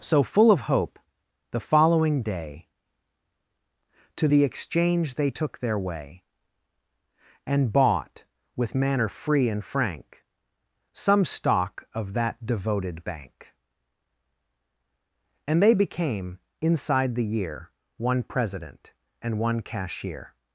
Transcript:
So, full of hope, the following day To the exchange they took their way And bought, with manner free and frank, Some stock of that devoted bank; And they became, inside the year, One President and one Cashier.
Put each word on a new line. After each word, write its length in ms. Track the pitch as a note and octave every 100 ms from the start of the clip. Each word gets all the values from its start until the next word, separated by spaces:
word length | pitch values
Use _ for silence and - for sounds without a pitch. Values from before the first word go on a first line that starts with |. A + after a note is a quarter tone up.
So, 220 | - D3+
full 280 | C3+ G3 A3+
of 100 | E3+
hope, 360 | A2+ B2+ E2+ - _ _ _ _ _
the 80 | A#2
following 640 | - D3+ D#3+ E3 D#3+ D3
day 420 | A2 F2+ D#2 D2+ _ _ _ _ _ _ _ _ _ _ _ _ _ _ _
To 120 | - D3+
the 200 | D3 C#3
exchange 720 | - - E3+ F3 F3 D#3 C#3
they 140 | C#3+
took 300 | - D3+ -
their 220 | A#2+ G#2+
way 440 | F#2 D#2+ C#2+ F2+ _ _ _ _ _ _ _ _ _ _ _ _ -
And 260 | C#3 B2+
bought, 520 | C#3 B2+ F2+ - - _ _ _
with 200 | - A#2+
manner 340 | C3+ C3+ C3+ G#2+
free 400 | - - D3 A#2+
and 160 | G#2
frank, 580 | - C#3 A2+ D2+ - - _ _ _ _ _ _ _
Some 320 | - - G3+
stock 600 | F3 - C#3 G2+ F#2 - -
of 180 | A2+ G2
that 320 | G#2+ A#2 -
devoted 640 | A2+ A2 G2+ G#2 F#2 E2
bank; 480 | - D#2+ C2 _ - _ _ _ _ _ _ _ _ _ _ _ _ _ _ _ _ _ _ _ -
And 160 | D#3+
they 100 | G#3
became, 680 | G3+ G3+ - E3 G#2 F2+ F2+ _ _
inside 560 | D#3+ E3 - C3 C3
the 100 | A#2+
year, 460 | A2 A2 F2 D2+ D#2 _ _
One 260 | - A#2+ B2+
President 680 | - C3+ G#2+ F#2 D#2+ - - _ _ _
and 180 | A#2 A2
one 220 | A2+ A#2
Cashier. 760 | - G#2+ F#2 - F#2 D2 - _ _